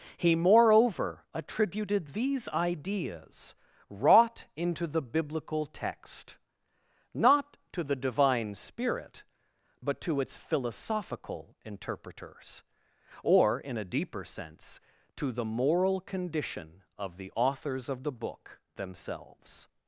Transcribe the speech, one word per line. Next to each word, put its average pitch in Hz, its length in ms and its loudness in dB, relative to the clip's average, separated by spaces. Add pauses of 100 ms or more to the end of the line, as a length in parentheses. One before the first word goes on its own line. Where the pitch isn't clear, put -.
(180)
He 170 180 4
moreover 208 960 6
attributed 185 760 -2
these 240 420 -4
ideas 165 1040 -4 (340)
wrought 165 580 6 (100)
into 170 300 -2
the 156 140 0
biblical 151 640 -4
text, - 720 -10 (760)
not 262 420 4 (160)
to 175 100 -4
the 139 120 0
Divine 123 600 2
Spirit, - 680 -6 (580)
but 135 200 -2
to 143 200 0
its - 160 -4
philosophical 120 1160 -4 (100)
interpreters, - 1000 -10 (600)
or 135 380 6
in 127 160 -6
a 104 80 -2
deeper 104 400 -4
sense, - 540 -12 (360)
to 135 160 -2
the 113 140 -4
moral 170 560 2
condition 147 840 -6 (140)
of 95 200 -8
the 95 180 -8
authors 131 540 -2
of 127 140 -6
the 147 80 -4
book 113 500 -10 (140)
themselves. - 920 -10 (200)